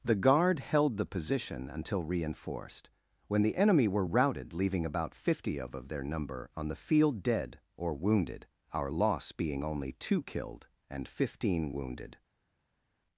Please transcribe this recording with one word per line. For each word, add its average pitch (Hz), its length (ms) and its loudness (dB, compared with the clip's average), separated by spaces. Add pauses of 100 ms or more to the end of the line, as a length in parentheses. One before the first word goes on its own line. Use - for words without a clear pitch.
The 117 120 4
guard 143 460 4
held 147 360 2
the 98 80 0
position 67 640 -4
until 80 320 -2
reinforced, 78 880 -4 (380)
when 104 160 4
the 107 120 2
enemy 185 320 6
were 98 180 0
routed 98 500 0
leaving 90 320 0
about 80 280 -4
fifty 98 460 -2
of 64 140 -8
of 65 160 -10
their 71 140 -4
number 69 520 -4
on 78 140 -4
the 73 120 -6
field 151 400 2
dead 90 380 -2 (180)
or 85 180 -2
wounded, 80 500 2 (280)
our 71 180 -2
loss 85 400 0
being 73 320 -2
only 73 300 -4
two - 280 -2
killed 57 460 -10 (220)
and 69 180 -8
fifteen 87 640 -2
wounded. 64 460 -8 (1000)